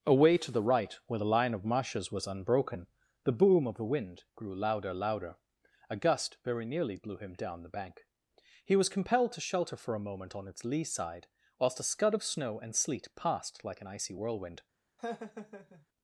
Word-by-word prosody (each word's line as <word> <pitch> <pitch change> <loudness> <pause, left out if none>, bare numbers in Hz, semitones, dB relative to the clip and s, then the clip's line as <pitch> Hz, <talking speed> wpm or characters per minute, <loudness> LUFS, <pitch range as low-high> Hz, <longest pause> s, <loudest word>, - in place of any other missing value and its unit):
Away 155 +5 +9
to 160 -5 -6
the 115 -4 +1
right, 125 +3 +3
where 115 -2 -3
the 105 - -1
line 115 +3 +4
of 100 -4 -5
marshes 115 -5 -1
was 100 - -3
unbroken, 95 0 0 0.4
the - - +3
boom 175 - +7
of 110 - -5
the 115 - -4
wind 100 -9 -3
grew 105 -4 -9
louder 105 -2 -1
louder. 100 -3 -3 0.5
A - - -2
gust - - +2
very 120 -2 -2
nearly 140 - -2
blew 105 -2 -10
him 95 -1 -12
down 85 -1 -7
the 85 - -16
bank. 95 -1 -10 0.6
He 195 - +5
was 190 -1 +6
compelled 230 +6 +3
to - - -8
shelter 175 -3 -1
for 120 - -5
a 110 - -3
moment 100 -2 -9
on 100 -1 -9
its 95 +4 -13
lee 150 +7 -1
side, 85 - -5 0.3
whilst 125 0 +2
a - - -3
scud 215 +1 +3
of 215 - -3
snow 125 - -2
and 110 -1 -11
sleet - - +1
passed - - -3
like - - -8
an - - -14
icy - - -6
whirlwind. 105 -6 -6
110 Hz, 195 wpm, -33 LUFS, 100-140 Hz, 0.6 s, Away